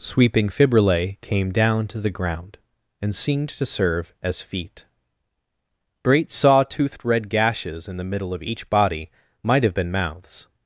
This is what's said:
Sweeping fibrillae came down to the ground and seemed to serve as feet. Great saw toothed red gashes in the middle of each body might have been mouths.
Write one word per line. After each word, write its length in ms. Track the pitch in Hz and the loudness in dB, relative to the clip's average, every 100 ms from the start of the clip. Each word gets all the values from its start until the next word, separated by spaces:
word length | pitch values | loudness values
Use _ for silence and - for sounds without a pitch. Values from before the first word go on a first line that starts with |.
Sweeping 460 | - - 120 113 104 | -2 2 2 2 -2
fibrillae 680 | - 139 117 101 87 92 98 | 2 4 6 4 2 -2 -8
came 300 | - 101 95 | -4 -2 0
down 340 | 98 110 110 107 | 2 2 0 -2
to 120 | 113 | -4
the 80 | 104 | -4
ground 480 | 92 90 82 92 - _ _ _ _ | -2 -4 -4 -10 -20 _ _ _ _
and 100 | 104 | -4
seemed 360 | 98 - 143 147 | -2 -2 -2 -4
to 180 | - 135 | -6 -6
serve 480 | - 92 85 82 _ | 0 0 0 -6 _
as 180 | 92 - | -4 -4
feet. 440 | - 95 82 - _ _ _ _ _ _ _ _ _ _ _ _ | -6 -8 -8 -16 _ _ _ _ _ _ _ _ _ _ _ _
Great 280 | 123 143 160 | 2 2 0
saw 320 | - 139 135 | 2 6 6
toothed 420 | 135 - 139 - | 2 -2 -4 -2
red 240 | 117 117 104 | 0 0 0
gashes 580 | 107 113 110 - 82 90 | 0 0 0 -8 -8 -10
in 100 | 90 | -8
the 60 | |
middle 300 | 92 98 95 | -4 -4 -4
of 80 | 90 | -6
each 260 | - 113 - | -6 -10 0
body 440 | 107 98 80 78 _ _ _ | 2 2 0 -10 _ _ _
might 200 | 110 135 | 0 2
have 120 | 117 | 2
been 160 | 92 87 | 0 -2
mouths. 560 | 95 87 87 - - - _ | -2 -2 -6 -18 -20 -20 _